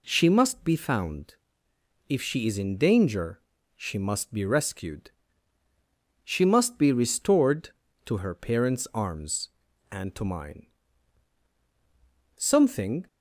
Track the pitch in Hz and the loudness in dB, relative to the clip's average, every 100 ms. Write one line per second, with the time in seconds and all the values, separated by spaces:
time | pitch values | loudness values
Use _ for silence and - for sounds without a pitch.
0 | - - 170 208 262 - - 160 - 120 | -4 2 4 4 2 0 -2 -2 0 -2
1 | 85 76 71 _ _ _ _ _ _ _ | -2 -8 -12 _ _ _ _ _ _ _
2 | _ 135 - 135 113 101 98 98 160 233 | _ -4 -2 -2 -2 -2 -4 2 4 6
3 | 175 104 82 - _ _ _ _ - 104 | 4 0 -6 -10 _ _ _ _ -8 -4
4 | 98 101 - 107 98 143 - - 87 76 | -4 -4 -4 -4 0 0 -2 -8 -12 -12
5 | - _ _ _ _ _ _ _ _ _ | -18 _ _ _ _ _ _ _ _ _
6 | _ _ - - 185 226 233 - 143 123 | _ _ -10 2 4 4 2 2 2 4
7 | 120 - - 190 135 151 - _ _ _ | 0 0 2 4 4 0 -6 _ _ _
8 | - 104 95 87 - 117 123 127 - 110 | -6 -6 -4 -8 -4 0 0 -2 -6 -6
9 | 101 78 76 - - _ _ _ _ 98 | -6 -6 -8 -8 -10 _ _ _ _ -10
10 | 95 - 101 87 73 80 _ _ _ _ | -10 -6 -6 -6 -10 -16 _ _ _ _
11 | _ _ _ _ _ _ _ _ _ _ | _ _ _ _ _ _ _ _ _ _
12 | _ _ _ _ - 294 269 - 98 147 | _ _ _ _ 2 4 4 2 -4 -6
13 | - _ | -8 _